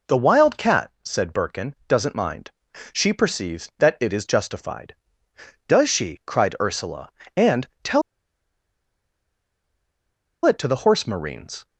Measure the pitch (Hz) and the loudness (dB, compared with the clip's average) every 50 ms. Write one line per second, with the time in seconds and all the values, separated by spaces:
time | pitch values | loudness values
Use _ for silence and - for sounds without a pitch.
0 | _ - 131 127 117 147 214 285 302 302 - - - 226 185 98 - - _ _ | _ 0 0 2 4 4 6 6 4 4 2 0 0 0 0 0 0 -4 _ _
1 | _ - - - 95 82 82 98 87 78 - 95 98 139 - _ _ _ 135 117 | _ -8 -4 -4 -4 -2 -2 -4 -4 -4 -6 -10 -10 -10 -12 _ _ _ 0 0
2 | 104 143 - - 95 80 76 50 - - _ _ _ _ _ - - - _ - | 0 -2 -4 -4 -6 -6 -6 -10 -16 -20 _ _ _ _ _ -20 -20 -10 _ -2
3 | - 196 208 - 156 - - - 101 87 82 82 - - _ _ 147 156 - _ | -2 -2 2 0 0 0 0 -6 -6 -8 -8 -10 -12 -18 _ _ 2 2 4 _
4 | 123 107 95 104 - - - 107 - - - - - - - 60 - - - _ | -2 -2 -2 -4 -2 0 0 0 0 -2 -10 -10 -10 -12 -12 -12 -16 -20 -20 _
5 | _ _ _ _ _ _ _ _ - - _ _ _ - 151 233 302 - - - | _ _ _ _ _ _ _ _ -20 -20 _ _ _ 2 4 4 4 2 0 -2
6 | 110 85 - _ _ - - 127 107 95 - - 104 101 - - - 87 73 69 | -4 -6 -8 _ _ -4 0 0 0 0 0 -2 -4 -4 -2 -6 -8 -10 -10 -12
7 | 65 - _ _ - - _ 180 226 226 131 123 131 _ _ _ _ - - 285 | -14 -18 _ _ -20 -6 _ 2 2 2 2 0 -4 _ _ _ _ -2 0 0
8 | - _ _ _ _ _ _ _ _ _ _ _ _ _ _ _ _ _ _ _ | 0 _ _ _ _ _ _ _ _ _ _ _ _ _ _ _ _ _ _ _
9 | _ _ _ _ _ _ _ _ _ _ _ _ _ _ _ _ _ _ _ _ | _ _ _ _ _ _ _ _ _ _ _ _ _ _ _ _ _ _ _ _
10 | _ _ _ _ _ _ _ _ - 330 220 - - 127 131 - - 220 214 - | _ _ _ _ _ _ _ _ 2 2 2 2 0 -2 -2 2 4 2 2 4
11 | - 120 101 90 76 76 65 57 - - - - - _ _ | 0 -4 -6 -4 -6 -8 -10 -12 -16 -18 -18 -20 -20 _ _